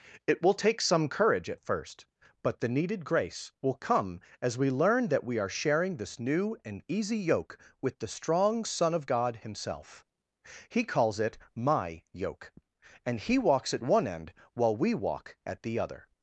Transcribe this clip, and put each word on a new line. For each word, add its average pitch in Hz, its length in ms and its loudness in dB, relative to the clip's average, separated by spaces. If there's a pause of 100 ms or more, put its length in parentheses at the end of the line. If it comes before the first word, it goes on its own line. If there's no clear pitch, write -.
(240)
It 151 160 2
will 185 140 6
take 220 260 2
some 160 280 2
courage 123 380 2
at 85 160 -8
first, - 440 -4 (340)
but 123 180 -2
the 123 100 0
needed 170 360 -2
grace 135 460 -2 (100)
will 135 140 0
come 101 440 0 (220)
as 123 160 -2
we 135 140 2
learn 202 380 2
that 139 140 2
we 120 140 -4
are 101 100 0
sharing 160 500 -2
this 104 220 -8
new 180 460 -2
and 101 220 -8
easy 208 320 -2
yoke 147 400 -2 (240)
with 131 160 -4
the 110 80 -6
strong 208 580 0
Son 165 300 0
of 147 120 -2
God 120 380 0
Himself. 98 640 -10 (640)
He 233 160 0
calls 113 340 2
it 110 180 0 (160)
"my 110 500 0 (100)
yoke," 87 400 -8 (520)
and 120 140 -2
He 240 180 0
walks 160 360 4
at 120 100 -2
one 165 240 2
end 82 260 -8 (200)
while 117 240 2
we 208 180 2
walk 85 400 -4 (100)
at 92 180 -8
the 113 180 -2
other. 76 260 -6 (160)